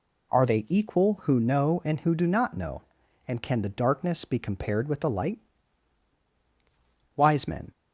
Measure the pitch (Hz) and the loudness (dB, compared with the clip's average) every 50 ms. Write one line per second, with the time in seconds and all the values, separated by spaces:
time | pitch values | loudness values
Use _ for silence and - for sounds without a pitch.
0 | _ _ _ _ _ _ - 127 131 123 113 110 107 - 170 208 214 - - 180 | _ _ _ _ _ _ 2 2 4 4 2 0 0 0 -2 -2 -2 0 0 2
1 | 190 208 208 - - - 135 120 113 120 135 143 139 151 170 175 - 156 156 - | 2 2 0 -2 0 2 2 2 2 2 2 2 2 0 0 -2 -2 -4 -4 -2
2 | - 170 165 160 175 170 185 220 247 - - 185 180 156 131 - _ _ _ _ | 0 -2 0 0 0 0 0 0 -2 -2 -4 -6 -6 -6 -8 -10 _ _ _ _
3 | _ _ _ _ _ - 123 117 - - 131 117 101 101 101 - 123 127 139 - | _ _ _ _ _ -8 -6 -6 -4 -2 -2 -2 -2 -4 -4 0 0 0 0 0
4 | - 180 165 - - _ 131 120 - - 98 - - - 104 107 127 147 147 139 | -2 -4 -4 -4 -4 _ -4 -4 -2 -6 -6 -6 -4 -2 -2 -2 -2 -2 -4 -4
5 | - 151 110 95 107 165 214 - _ _ _ _ _ _ _ _ _ _ _ _ | -2 -4 -2 -2 -4 -4 -6 -8 _ _ _ _ _ _ _ _ _ _ _ _
6 | _ _ _ _ _ _ _ _ _ _ _ _ _ _ _ _ _ _ _ _ | _ _ _ _ _ _ _ _ _ _ _ _ _ _ _ _ _ _ _ _
7 | _ _ _ - 143 151 151 139 - - 78 - - 87 _ _ _ _ | _ _ _ 4 6 6 6 4 -2 -4 -8 -8 -10 -14 _ _ _ _